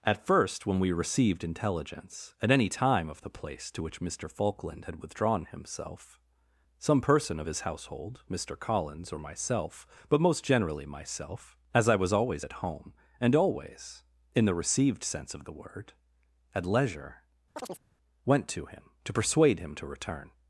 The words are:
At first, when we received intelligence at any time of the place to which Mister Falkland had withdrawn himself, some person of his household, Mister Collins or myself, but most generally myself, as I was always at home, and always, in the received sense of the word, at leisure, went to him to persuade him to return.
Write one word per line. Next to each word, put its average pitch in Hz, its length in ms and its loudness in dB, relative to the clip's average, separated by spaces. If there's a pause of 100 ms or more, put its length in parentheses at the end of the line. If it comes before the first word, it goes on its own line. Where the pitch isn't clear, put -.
At 107 220 2
first, 170 400 2
when 95 140 2
we 92 120 4
received 87 520 2
intelligence - 960 -6
at 110 80 2
any 131 200 6
time 120 380 2
of 76 140 -12
the - 80 -14
place - 420 -12
to - 120 -6
which 80 180 -8
Mister 85 260 -6
Falkland 101 580 -4
had 80 140 -10
withdrawn 107 460 -2
himself, - 760 -12 (600)
some 143 220 4
person 143 380 2
of 76 60 -6
his 78 180 -6
household, - 680 -8
Mister - 260 -8
Collins 85 560 -4
or 78 80 -8
myself, 80 680 -6 (220)
but 151 140 4
most 170 200 4
generally 78 440 2
myself, - 720 -12 (160)
as 117 160 6
I 110 60 8
was 95 180 2
always 104 320 0
at - 180 -12
home, - 320 -8 (260)
and 123 160 4
always, - 680 0 (320)
in 117 100 6
the 98 80 4
received 110 500 2
sense - 300 -8
of 71 120 -12
the - 80 -14
word, - 400 -14 (600)
at 90 140 -2
leisure, 92 560 -2 (1040)
went 131 240 4
to 71 180 -8
him - 240 -20 (120)
to - 100 -6
persuade 113 460 4
him 76 160 -10
to - 120 -10
return. - 440 -10 (200)